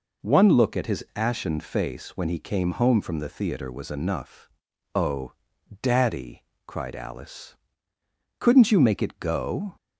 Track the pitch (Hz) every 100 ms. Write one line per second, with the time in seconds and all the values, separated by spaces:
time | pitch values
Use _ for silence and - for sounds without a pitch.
0 | _ _ 101 147 208 127 110 95 85 95
1 | - - 113 120 90 78 - 110 80 64
2 | - - 85 85 - 101 90 85 123 117
3 | - 80 76 - 95 67 65 62 - 73
4 | 87 82 - - _ _ _ _ _ 101
5 | 82 69 65 _ _ _ _ 101 127 123
6 | 123 78 62 58 _ _ - 80 65 -
7 | 58 58 69 - - _ _ _ _ _
8 | _ _ _ _ 240 254 226 202 117 98
9 | 107 - 85 78 64 113 202 - _